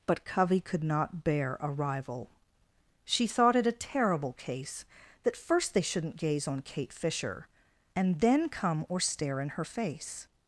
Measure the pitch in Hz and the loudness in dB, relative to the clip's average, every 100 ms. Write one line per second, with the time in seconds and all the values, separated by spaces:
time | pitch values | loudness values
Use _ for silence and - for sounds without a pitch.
0 | - 170 - - 185 185 - 170 156 151 | 0 0 0 2 4 4 2 -2 0 0
1 | 156 175 156 147 131 - 147 143 143 135 | 0 -2 0 0 0 -4 -4 -2 -2 -4
2 | 127 123 104 _ _ _ _ _ _ _ | -6 -10 -12 _ _ _ _ _ _ _
3 | - - 233 - 240 247 233 233 - 277 | -4 0 0 6 6 6 2 -2 -4 0
4 | 220 165 139 - - 127 - - - - | 2 2 -2 -8 -8 -6 -8 -12 -16 -20
5 | - _ - - - 349 - 196 - 180 | -20 _ -2 -2 0 2 4 2 2 -2
6 | 156 - 156 147 147 135 - - 131 - | -4 -4 0 0 0 -4 -4 -6 -6 -4
7 | 165 - 120 76 - _ _ _ _ - | -4 -2 -6 -6 -14 _ _ _ _ 0
8 | 185 160 226 277 330 - 185 160 160 180 | 2 4 4 4 2 -2 0 0 -2 -2
9 | - - 143 135 143 - - - 208 147 | -2 -2 -4 -2 -4 -6 -6 -4 -6 -6
10 | - - - _ | -12 -14 -16 _